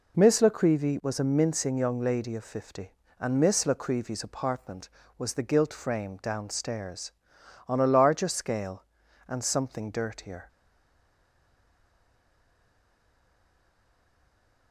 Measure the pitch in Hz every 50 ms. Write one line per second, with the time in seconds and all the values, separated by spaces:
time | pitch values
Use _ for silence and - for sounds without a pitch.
0 | _ _ _ 170 190 233 226 - 226 214 - - - 165 156 143 147 143 143 -
1 | - 139 127 - 139 135 139 147 156 165 156 - - 139 131 131 127 123 123 123
2 | 123 123 123 120 117 120 113 110 - - - 110 - - - - 92 - _ _
3 | _ _ _ _ 123 127 127 135 151 185 202 - - 151 127 - - - 131 123
4 | 113 - 110 - - 101 - - - 131 127 - _ - 95 92 - - _ -
5 | - _ _ - 131 117 - - 123 - 147 151 156 151 - - - 131 117 110
6 | 101 95 95 92 - 113 107 107 104 101 - - - - 117 110 98 92 87 -
7 | - - _ _ _ _ _ _ - - - - - - 127 131 131 131 131 131
8 | 135 143 156 - 190 170 - - - - 117 107 101 95 95 95 _ _ _ _
9 | _ _ _ _ _ - 127 127 117 - - 139 135 127 - 117 107 107 101 117
10 | 113 110 104 - - 104 92 87 - - _ _ _ _ _ _ _ _ _ _
11 | _ _ _ _ _ _ _ _ _ _ _ _ _ _ _ _ _ _ _ _
12 | _ _ _ _ _ _ _ _ _ _ _ _ _ _ _ _ _ _ _ _
13 | _ _ _ _ _ _ _ _ _ _ _ _ _ _ _ _ _ _ _ _
14 | _ _ _ _ _ _ _ _ _ _ _ _ _ _